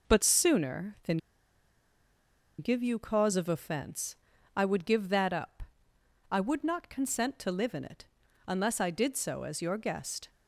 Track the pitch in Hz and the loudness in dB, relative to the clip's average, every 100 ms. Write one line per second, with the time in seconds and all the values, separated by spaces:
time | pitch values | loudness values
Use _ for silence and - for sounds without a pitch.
0 | _ 214 - - 349 254 135 143 196 202 | _ 4 6 4 4 4 2 -4 -10 -10
1 | - 165 _ _ _ _ _ _ _ _ | -4 -4 _ _ _ _ _ _ _ _
2 | _ _ _ _ _ - 151 247 240 226 | _ _ _ _ _ -8 -2 0 0 -2
3 | - 214 214 185 170 160 - 151 143 - | 0 4 4 2 0 -2 -2 -6 -6 -8
4 | - - _ _ _ - 196 196 165 220 | -10 -10 _ _ _ 0 2 2 2 0
5 | 190 196 190 175 - _ - _ _ _ | 2 0 2 -2 -6 _ -16 _ _ _
6 | _ _ _ 190 196 302 311 339 - - | _ _ _ 0 0 0 0 -2 -6 -4
7 | 269 - 247 - 190 180 240 147 131 - | -2 0 -2 -2 -4 -2 -2 -4 -10 -16
8 | - _ _ _ - 185 208 - 180 165 | -20 _ _ _ -4 0 0 0 -2 0
9 | 269 - - 135 127 151 165 208 220 165 | 0 0 -4 -4 -6 -4 -4 -2 -4 -6
10 | - - - _ | -8 -12 -12 _